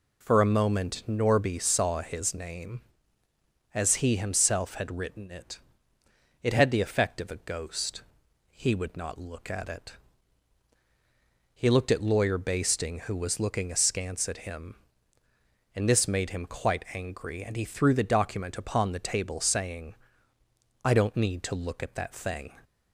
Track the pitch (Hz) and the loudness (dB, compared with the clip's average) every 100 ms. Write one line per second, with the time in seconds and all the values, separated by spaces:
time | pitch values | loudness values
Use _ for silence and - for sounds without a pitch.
0 | _ _ - 110 104 107 107 101 92 - | _ _ 4 6 6 4 4 2 -2 -6
1 | - 107 110 110 101 87 - - 90 82 | -4 2 4 4 2 -2 0 2 2 0
2 | 85 82 - 92 90 87 90 120 _ _ | -4 -4 -4 -4 -10 -10 -10 -12 _ _
3 | _ _ _ _ _ _ _ - 101 - | _ _ _ _ _ _ _ 0 2 4
4 | 131 107 101 92 - 101 90 - 92 87 | 2 2 0 2 4 2 -2 -6 -8 -6
5 | 90 - 95 87 - - _ _ _ _ | -8 -8 -14 -16 -16 -20 _ _ _ _
6 | _ _ _ _ 120 117 135 117 92 - | _ _ _ _ 0 4 4 4 0 2
7 | 117 - 85 87 - 87 78 - - - | 0 -2 -10 -10 -8 -8 -6 -6 -6 -8
8 | - _ _ _ _ _ 131 101 85 - | -20 _ _ _ _ _ -2 0 -2 -6
9 | 82 - 87 82 - 92 85 85 - - | -10 -10 -12 -12 -8 -8 -6 -12 -14 -20
10 | _ _ _ _ _ _ _ _ _ _ | _ _ _ _ _ _ _ _ _ _
11 | _ _ _ _ _ _ 120 123 127 - | _ _ _ _ _ _ 4 4 4 2
12 | 107 107 101 92 95 92 87 - 82 85 | 4 4 4 2 0 0 0 0 -2 -6
13 | - 95 87 - 107 - 90 85 - - | -6 -4 -4 -2 -2 -2 -4 0 0 0
14 | 92 92 - 92 - 80 87 - _ _ | -6 -6 -6 -6 -10 -10 -12 -18 _ _
15 | _ _ _ _ _ _ _ 98 104 123 | _ _ _ _ _ _ _ -2 2 4
16 | - 98 92 92 87 - - 90 - 92 | 2 0 -2 -6 -8 0 0 0 -4 -10
17 | 92 95 92 87 101 113 110 - 143 127 | -8 -10 -10 -10 -8 -6 -6 4 6 6
18 | 104 110 101 101 90 - - 120 101 87 | 4 4 2 -4 -6 -8 -2 0 0 -2
19 | - 104 95 80 - 104 92 85 80 - | -2 -2 -2 -2 0 0 -2 -8 -12 -16
20 | _ _ _ _ _ _ _ _ 127 113 | _ _ _ _ _ _ _ _ 4 4
21 | 104 - 107 90 - 92 87 85 - - | 4 2 0 -2 -4 -4 -4 -6 -8 -6
22 | 90 - 95 78 67 - _ _ _ | -8 -6 -6 -6 -10 -18 _ _ _